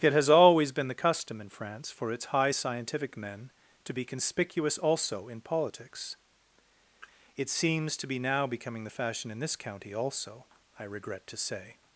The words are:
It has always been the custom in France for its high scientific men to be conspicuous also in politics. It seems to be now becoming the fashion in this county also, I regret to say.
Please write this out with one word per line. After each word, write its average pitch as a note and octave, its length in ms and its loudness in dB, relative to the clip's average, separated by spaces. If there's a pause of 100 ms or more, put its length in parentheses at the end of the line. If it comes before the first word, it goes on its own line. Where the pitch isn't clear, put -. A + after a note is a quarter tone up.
It D3 120 6
has C#3+ 180 6
always D#3+ 400 10
been C3 160 -2
the B2+ 80 -4
custom D#3 440 0
in G#2 100 -12
France G#2+ 420 -10
for A#2 200 -4
its A#2+ 140 -6
high C#3 280 2
scientific B2+ 640 -4
men G#2 340 -12 (320)
to - 80 -10
be B2 140 -4
conspicuous D3+ 720 -2
also D3+ 500 0
in A2+ 140 -12
politics. - 760 -6 (1200)
It C3+ 140 -2
seems D#3+ 480 0
to C#3+ 100 -10
be C3 100 -4
now C3+ 300 0
becoming A#2 380 -8
the G#2+ 40 -8
fashion A#2 440 -6
in A2 80 -10
this D#3 160 -4
county G2+ 400 -12
also, B2 500 -6 (320)
I A2 60 -10
regret G2+ 440 -10
to A2 100 -10
say. G#2 380 -8 (180)